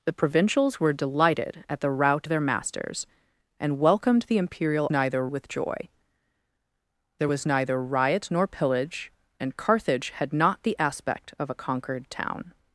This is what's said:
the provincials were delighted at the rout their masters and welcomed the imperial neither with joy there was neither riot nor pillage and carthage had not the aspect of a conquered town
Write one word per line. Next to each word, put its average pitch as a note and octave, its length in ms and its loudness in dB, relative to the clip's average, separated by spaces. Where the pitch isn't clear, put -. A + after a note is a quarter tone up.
the E3 80 0
provincials G#3 640 2
were D#3 140 4
delighted D3 760 0
at C#3 120 -6
the C#3+ 100 0
rout C#3+ 360 2
their D#3+ 120 0
masters - 640 -4
and C#3+ 220 -2
welcomed G#3+ 440 4
the A3 140 0
imperial D3+ 520 0
neither C3 360 0
with C3+ 220 -6
joy - 400 -6
there D3+ 100 0
was C#3+ 200 -2
neither C3 360 0
riot C3+ 480 0
nor F3 160 2
pillage C3+ 680 -2
and C3 160 -6
carthage F#3 540 0
had C#3+ 240 -4
not E3 300 2
the A3 140 -2
aspect - 600 -4
of C#3 100 -4
a B2+ 40 -6
conquered C3 560 -6
town - 440 -8